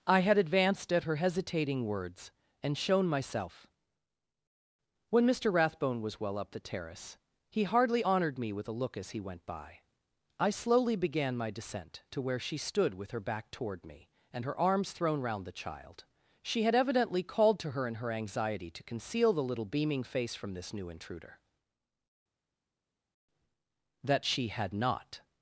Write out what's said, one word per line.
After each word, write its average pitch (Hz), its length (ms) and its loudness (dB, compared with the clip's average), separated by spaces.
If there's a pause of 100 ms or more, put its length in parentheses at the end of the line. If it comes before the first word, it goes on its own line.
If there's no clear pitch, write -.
I 185 140 6
had 202 180 6
advanced 185 520 2
at 175 120 4
her 156 140 0
hesitating 156 680 0
words 95 460 -4 (320)
and 143 120 0
shown 190 300 2
myself. 131 640 -2 (1400)
When 240 160 6
Mister 240 240 2
Rathbone 156 500 2
was 107 180 -4
well 101 200 -2
up 95 140 -8
the 113 60 -10
terrace - 600 -10 (320)
(he 214 140 2
hardly 233 380 4
honored 175 380 2
me 110 140 -2
with 104 160 -4
a 113 100 -6
look 127 180 -2
as 95 140 -8
he 113 80 -6
went 92 260 -8
by), 78 360 -10 (580)
I 196 120 4
slowly 233 440 2
began 143 420 0
my 113 140 -2
descent 98 600 -10
to 143 100 -4
where 127 180 -2
she - 180 -6
stood 143 380 0
with 101 160 -8
her 120 80 -4
back 107 320 -6
toward 98 340 -6
me 76 240 -18 (240)
and 120 120 -6
her 135 160 -6
arms 190 340 2
thrown 156 300 0
round 107 240 -4
the 90 120 -12
child 73 460 -12 (380)
she 226 220 0
had 226 100 4
evidently 240 480 2
called 220 380 4
to 156 100 -4
her 127 160 -2
in 117 80 -2
her 113 180 -4
anxiety 110 560 -2
to - 220 -16
conceal 226 420 2
the 151 100 0
little 120 220 -2
beaming 147 380 0
face 120 320 -4
from 101 180 -8
this 90 220 -8
new 92 160 -6
intruder. - 480 -14 (2750)
That 131 240 2
she 120 220 0
had 101 260 -4
not 110 480 -2 (200)